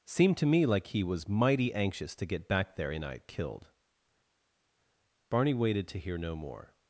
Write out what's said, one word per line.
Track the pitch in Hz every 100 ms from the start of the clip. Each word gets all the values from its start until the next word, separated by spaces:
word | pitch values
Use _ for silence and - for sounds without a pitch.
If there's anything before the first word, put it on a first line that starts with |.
Seemed | - - 185 175
to |
me | 147 165
like | 147 101 -
he | 110
was | 90 90 90
mighty | 104 123 139 123
anxious | 104 101 - 76
to | -
get | 85 85 -
back | 95 95
there | - 73
and | 78
I | 71 62
killed." | - - 76 50 - _ _ _ _ _ _ _ _ _ _ _ _ _ _ _ _
Barney | 117 143
waited | 127 113 104 92
to | 95
hear | 90 85
no | 85 80
more. | 73 55 - _